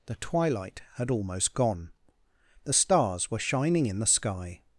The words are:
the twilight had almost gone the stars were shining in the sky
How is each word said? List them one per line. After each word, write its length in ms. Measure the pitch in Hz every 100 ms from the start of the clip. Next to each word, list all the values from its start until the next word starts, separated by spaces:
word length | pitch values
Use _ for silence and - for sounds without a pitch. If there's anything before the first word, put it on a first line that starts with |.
| -
the 80 |
twilight 640 | 117 - 170 165 110 92 - -
had 160 | - 123
almost 420 | 120 95 92 -
gone 380 | - 120 87 85 - _ _ _ _ _ -
the 100 | 143
stars 580 | - - 185 110 90 -
were 80 | 110
shining 480 | - 135 151 170 123
in 140 | 95
the 60 | 110
sky 580 | - 117 92 90 90 _